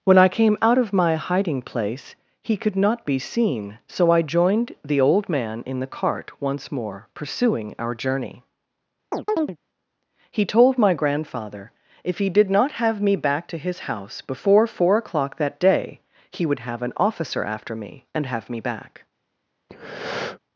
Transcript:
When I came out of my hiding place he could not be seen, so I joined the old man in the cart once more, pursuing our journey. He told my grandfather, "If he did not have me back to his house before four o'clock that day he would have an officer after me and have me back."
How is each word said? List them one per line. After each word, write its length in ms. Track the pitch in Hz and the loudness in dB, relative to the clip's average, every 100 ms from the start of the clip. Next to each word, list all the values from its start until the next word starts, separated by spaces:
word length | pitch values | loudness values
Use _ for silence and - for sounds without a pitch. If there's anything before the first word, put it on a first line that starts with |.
When 140 | - 185 | 8 8
I 120 | 185 | 6
came 280 | 202 220 214 | 4 2 4
out 160 | 226 247 | 4 4
of 140 | 220 | 2
my 220 | 190 170 | 2 2
hiding 460 | 160 - 185 190 135 | 0 0 0 0 -4
place 540 | - 123 107 131 - - _ _ | -4 -4 -2 -4 -10 -20 _ _
he 160 | - 214 | -4 -2
could 180 | 214 | 0
not 300 | 185 202 233 | 0 0 0
be 140 | - 135 | -2 -2
seen, 580 | - - 220 120 101 107 _ | -2 0 0 0 -6 -12 _
so 220 | - 170 | 0 4
I 140 | 170 | 4
joined 500 | 156 170 175 214 233 - | 2 2 2 2 -2 -8
the 160 | 139 143 | -2 2
old 300 | 135 185 196 | 4 4 2
man 320 | 151 113 113 - | -2 -2 -6 -6
in 120 | 131 | -4
the 140 | 131 | -6
cart 380 | - 180 98 - - | -2 -2 -2 -8 -6
once 300 | 139 139 - | -4 -4 -6
more, 360 | 139 107 98 - | -6 -6 -10 -16
pursuing 640 | - 147 - 240 131 107 - | -12 -10 0 0 0 -4 -6
our 160 | 117 | -6
journey. 480 | 120 135 135 120 123 _ _ _ _ _ _ _ 403 - 415 285 170 _ _ _ _ _ _ _ | -4 -2 -2 -6 -12 _ _ _ _ _ _ _ -6 -2 -2 -2 -6 _ _ _ _ _ _ _
He 160 | - 202 | -2 2
told 320 | 220 254 262 | 6 6 6
my 160 | 202 | 2
grandfather, 760 | 165 147 147 156 123 107 104 107 _ _ _ | 2 0 0 -4 -8 -8 -12 -14 _ _ _
"If 160 | 180 170 | -8 -2
he 100 | 196 | 0
did 200 | 185 196 | 2 4
not 300 | 196 277 - | 2 0 0
have 220 | 233 214 | -2 0
me 140 | 202 190 | 0 0
back 320 | 143 147 - | 0 -2 -4
to 100 | 165 | -8
his 220 | 165 175 | -8 -8
house 420 | - 110 98 - | -8 -8 -8 -14
before 440 | - 131 196 202 220 | -10 -4 4 4 4
four 300 | - 175 214 | 0 2 2
o'clock 400 | 226 160 139 - | 0 -4 -4 -2
that 240 | 143 - | -4 2
day 400 | 185 143 - - _ _ _ | 2 2 -2 -14 _ _ _
he 160 | - 165 | -4 -2
would 140 | 139 | -2
have 220 | 117 120 | -4 -6
an 120 | 120 - | -6 0
officer 480 | 202 - 160 120 | -2 -2 -6 -4
after 320 | 95 107 - 113 | -4 -6 -8 -10
me 300 | 101 - _ | -10 -14 _
and 100 | 151 | -6
have 240 | 135 120 110 | -4 -6 -6
me 140 | 117 | -8
back." 420 | 123 113 - - _ _ _ _ _ _ _ - - - - - - - _ | -6 -8 -12 -20 _ _ _ _ _ _ _ -20 -16 -12 -8 -8 -8 -12 _